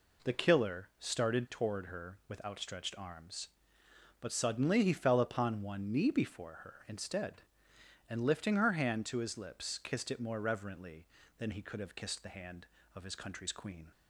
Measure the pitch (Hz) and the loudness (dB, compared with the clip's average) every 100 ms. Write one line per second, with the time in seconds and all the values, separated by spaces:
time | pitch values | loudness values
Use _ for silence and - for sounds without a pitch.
0 | _ _ 135 120 - 165 104 90 95 _ | _ _ -2 2 8 8 6 -2 -10 _
1 | - - 113 123 120 - 113 101 87 90 | -4 2 4 2 0 0 0 0 -6 -8
2 | 87 98 - 104 104 101 - 92 - - | -10 -14 -12 -8 -8 -8 -8 -8 -8 -8
3 | 92 82 85 - - _ _ _ _ - | -10 -10 -12 -12 -12 _ _ _ _ -20
4 | - _ 120 - 120 113 143 220 190 160 | -20 _ -4 2 2 4 4 6 6 6
5 | 131 123 120 - 117 110 101 101 101 120 | 6 6 6 2 0 0 -4 -4 0 2
6 | 247 294 - - 82 80 - - - 104 | 2 2 -2 -4 -14 -14 -16 -16 -12 -10
7 | - 196 135 - _ _ _ - - - | -4 -4 -4 -8 _ _ _ -20 -20 -20
8 | _ 113 123 156 214 202 226 170 127 113 | _ 0 2 4 4 4 4 4 2 0
9 | 107 123 113 - 92 - - - - 123 | -2 -2 -4 -6 -10 -8 -8 -8 -4 -4
10 | - 127 117 110 110 110 98 87 90 80 | -4 -4 -4 0 0 0 -4 -10 -10 -12
11 | - - - _ 113 98 - 107 95 - | -18 -20 -20 _ -4 -4 -8 -8 -8 -8
12 | 101 - 95 98 90 87 - _ _ 98 | -8 -8 -10 -12 -12 -12 -16 _ _ -14
13 | 92 - 98 - 90 - 107 85 80 _ | -10 -8 -10 -6 -8 -6 -10 -10 -16 _